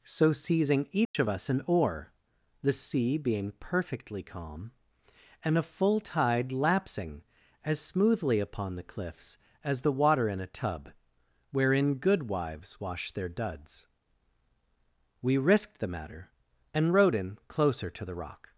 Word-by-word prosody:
So 155 -1 +4
seizing 145 -2 +2
each 215 +3 0
of - - +3
us 100 +4 -1
an 130 0 +1
oar, 150 - +1 0.5
the 140 0 +3
sea 135 0 +2
being 105 -8 -2
perfectly 130 - -4
calm 85 +4 -12 0.7
and 160 0 +2
a 165 - +2
full 195 +7 +1
tide 130 - 0
lapsing 130 - 0 0.4
as 155 -1 +1
smoothly 185 - +3
upon 100 -2 -5
the 90 - -9
cliffs - - -9 0.3
as 140 -3 -1
the 150 - +3
water 145 -4 +4
in 100 -2 -4
a 95 - -7
tub - - -6 0.6
wherein 135 +1 +3
good 150 - +1
wives 85 -1 -6
wash 90 -3 -5
their 95 -3 -6
duds, 80 -3 -8 1.3
we 130 +2 +2
risked 205 +9 +3
the - - -3
matter 85 0 -11 0.4
and 160 +3 +2
rowed 195 -2 +7
in 95 0 -4
closer 145 -5 +1
to 105 - -10
the 90 -2 -9
rock. 85 -4 -12
130 Hz, 145 wpm, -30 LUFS, 95-155 Hz, 1.3 s, rowed